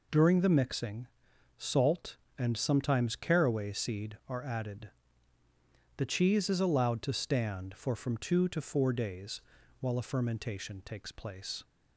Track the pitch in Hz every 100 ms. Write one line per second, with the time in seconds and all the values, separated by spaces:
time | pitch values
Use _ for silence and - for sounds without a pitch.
0 | _ 156 160 180 185 151 123 - 110 107
1 | 123 _ _ _ _ _ - 143 127 175
2 | - - _ - 123 117 - 143 135 131
3 | 120 - - 175 139 110 104 101 - 104
4 | 107 107 - 127 127 117 107 101 107 _
5 | _ _ _ _ _ _ _ _ _ -
6 | 135 - 185 208 185 185 185 143 123 117
7 | - 123 - 131 113 95 92 95 - 117
8 | - 117 - 175 180 165 - 147 131 123
9 | 110 90 98 - _ - _ _ 131 123
10 | - 131 117 113 - 98 - 98 - 104
11 | - - 110 95 - - - _ _